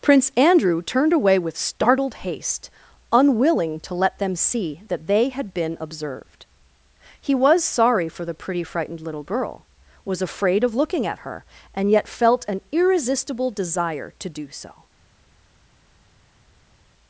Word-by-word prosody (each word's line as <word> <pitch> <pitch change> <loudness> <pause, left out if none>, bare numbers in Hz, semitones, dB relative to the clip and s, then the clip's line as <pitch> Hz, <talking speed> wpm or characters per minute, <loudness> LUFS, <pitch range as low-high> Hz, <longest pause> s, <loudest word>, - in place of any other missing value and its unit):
Prince 270 -2 +5
Andrew 255 - +5
turned 265 - +1
away 195 - +5
with 165 -3 -3
startled 265 +2 +1
haste, - - -5 0.4
unwilling 245 - +3
to 180 - -11
let 185 +2 0
them 195 -2 -2
see 170 -4 -1
that 175 -5 -5
they 210 +8 +3
had 260 -7 -8
been 165 -2 -3
observed. 155 -3 -10 0.7
He 275 - 0
was 295 +6 +5
sorry 230 -7 +3
for 170 +2 -9
the 170 -1 -6
pretty 175 +1 -5
frightened 165 -1 -6
little 155 -2 -9
girl, 225 - -5 0.4
was 190 -2 -4
afraid 195 +3 0
of 245 -2 +2
looking 300 +8 -1
at - - -4
her, - - -12 0.3
and 195 +1 0
yet 215 -1 +4
felt 240 +1 +2
an 195 -2 -4
irresistible 275 -7 +1
desire 175 -6 -4
to 185 - -6
do 150 -3 -12
so. - - -15
200 Hz, 145 wpm, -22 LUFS, 170-260 Hz, 0.7 s, Prince